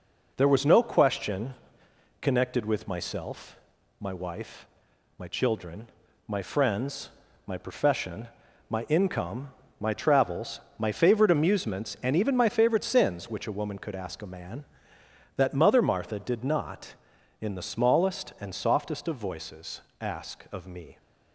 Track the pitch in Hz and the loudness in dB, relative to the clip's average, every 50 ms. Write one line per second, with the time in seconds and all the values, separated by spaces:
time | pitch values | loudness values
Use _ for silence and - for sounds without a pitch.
0 | _ _ _ _ _ _ _ - 135 143 143 131 - 143 175 226 233 - - - | _ _ _ _ _ _ _ 2 4 4 4 4 6 6 6 6 6 4 4 4
1 | 147 135 - - - - 98 95 110 131 131 - - _ _ _ _ _ _ _ | 4 4 4 -2 -4 -4 -4 -4 -4 -8 -10 -14 -20 _ _ _ _ _ _ _
2 | _ _ _ _ - 139 127 123 127 - - 120 107 104 110 101 - - 92 87 | _ _ _ _ -2 2 2 2 2 2 0 -2 0 0 -2 -2 -2 -6 -6 -6
3 | - - - 90 82 101 127 - - - - - _ _ _ _ _ _ _ _ | -6 -6 -8 -8 -8 -8 -12 -12 -16 -20 -20 -20 _ _ _ _ _ _ _ _
4 | 101 98 95 85 90 90 85 98 113 - - - - _ _ _ _ _ _ _ | -8 -6 -6 -4 -6 -6 -6 -8 -10 -12 -14 -20 -20 _ _ _ _ _ _ _
5 | _ _ _ - 92 87 - - 131 123 113 101 - 85 82 104 113 - _ _ | _ _ _ -14 -12 -10 -4 0 2 2 2 0 -4 -12 -12 -12 -14 -16 _ _
6 | _ _ _ _ _ - 104 101 95 - - 147 139 117 101 104 127 139 - - | _ _ _ _ _ -4 -2 -2 -2 0 2 4 4 4 4 0 -2 -4 -6 -8
7 | - - - _ _ _ _ _ _ - 95 90 - 92 - - - 147 135 - | -14 -14 -18 _ _ _ _ _ _ -8 -8 -6 -6 -10 -6 2 2 2 2 2
8 | - 92 85 98 117 113 - _ _ _ _ _ _ _ 113 110 123 - 147 175 | -4 -8 -8 -10 -12 -12 -16 _ _ _ _ _ _ _ -4 -4 0 2 2 2
9 | 196 185 - 117 90 87 95 123 139 135 - - _ _ _ _ 104 110 107 - | 2 2 0 -2 -2 -2 -6 -8 -10 -10 -14 -20 _ _ _ _ -2 -2 -2 2
10 | - 156 143 139 123 - 87 92 113 - - - - _ _ - 107 107 107 - | 4 6 6 6 6 4 0 -6 -6 -8 -12 -16 -18 _ _ -2 -2 -2 2 4
11 | 165 180 220 202 214 196 170 147 151 180 208 185 - 113 95 98 113 - - - | 6 6 6 6 6 4 6 4 4 2 2 0 0 -4 -4 -4 -6 -8 -10 -4
12 | - 127 139 165 220 269 262 247 240 214 - - 226 226 226 202 - - - 254 | -2 0 2 2 2 2 2 2 2 2 4 4 4 4 2 0 -2 2 2 2
13 | 190 104 180 87 - - 113 101 - 117 98 101 104 104 101 98 - 110 95 95 | 2 2 0 -6 -8 -8 -8 -6 -6 -6 -4 -4 -4 -4 -6 -8 -8 -8 -8 -6
14 | 92 87 - - 107 92 92 90 87 90 104 143 143 _ _ _ _ _ - - | -8 -8 -10 -10 -10 -10 -10 -12 -10 -10 -10 -10 -12 _ _ _ _ _ -20 -20
15 | - _ - _ _ _ _ - 135 131 - 135 156 196 233 254 196 123 98 90 | -20 _ -20 _ _ _ _ 0 0 2 4 4 4 6 6 4 4 2 0 0
16 | 90 - 110 101 - - 123 110 117 139 156 139 80 78 95 - - - - _ | -2 -4 -8 -6 -2 -4 -4 -2 -2 -2 -2 -2 -4 -6 -12 -12 -14 -20 -20 _
17 | _ _ _ _ _ _ _ _ 110 107 98 92 - - - 117 120 123 135 165 | _ _ _ _ _ _ _ _ -6 -6 -6 -6 -8 -8 -2 2 4 4 4 4
18 | 180 190 180 - - - - - 104 98 92 - - 120 123 143 - - 156 - | 2 0 -2 -6 -12 -14 -12 -12 -10 -10 -10 -2 0 2 2 2 0 -4 -8 -6
19 | - 170 151 120 110 95 85 80 - - 80 80 82 - - - _ _ _ _ | -4 -6 -6 -4 -6 -6 -6 -6 -10 -14 -14 -14 -14 -14 -14 -16 _ _ _ _
20 | 110 104 87 80 - - - _ - - - 95 82 92 87 90 82 69 - _ | -6 -6 -6 -6 -10 -14 -16 _ -14 -10 -10 -10 -10 -10 -12 -12 -14 -14 -20 _
21 | _ _ _ _ _ _ | _ _ _ _ _ _